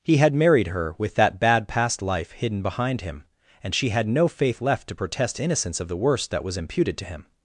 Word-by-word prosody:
He 160 -2 +4
had 150 0 +6
married 155 - +5
her 85 -2 -5
with 105 0 -4
that 105 -3 +4
bad 115 -1 +4
past 120 -1 -1
life 95 -3 -3
hidden 105 -5 -4
behind 120 +6 -3
him, 80 -5 -11 0.4
and 95 - -3
she 130 - +1
had 115 0 0
no 155 +10 +3
faith 130 -6 -2
left 140 +2 -1
to - - -9
protest - - -4
innocence 85 0 -1
of 90 - -7
the 90 - -5
worst 130 +5 0
that - - -4
was 95 0 -5
imputed 80 -4 -2
to - - -7
him. - - -13
110 Hz, 235 wpm, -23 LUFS, 95-130 Hz, 0.4 s, had